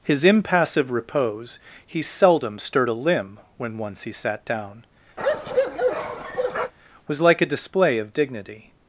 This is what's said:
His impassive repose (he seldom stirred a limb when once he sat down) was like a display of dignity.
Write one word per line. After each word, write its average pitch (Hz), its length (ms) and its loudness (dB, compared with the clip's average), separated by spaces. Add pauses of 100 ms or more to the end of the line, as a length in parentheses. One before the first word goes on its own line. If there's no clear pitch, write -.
His 143 200 0
impassive 175 640 4
repose 120 680 -4 (260)
(he 165 160 -6
seldom 139 560 4
stirred 123 320 0
a 117 60 0
limb 113 440 -2 (200)
when 113 200 -8
once 104 260 -8
he 110 100 -8
sat - 320 -4
down) 107 400 -8 (2250)
was 147 140 -2
like 170 200 6
a 147 100 0
display 143 460 2
of 107 160 -6
dignity. 110 600 -6 (140)